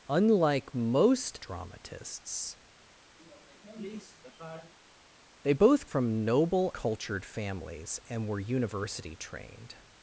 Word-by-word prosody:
Unlike 170 -9 +4
most 135 - +3
dramatists, - - -9 2.9
they 145 - +4
both 230 - +6
from 115 -6 -1
noble 170 - +2
cultured 110 -3 -4
families 100 -5 -7
and 115 -2 -5
were 105 -1 -4
university 100 -6 -4
trained. - - -14
120 Hz, 80 wpm, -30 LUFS, 105-160 Hz, 2.9 s, both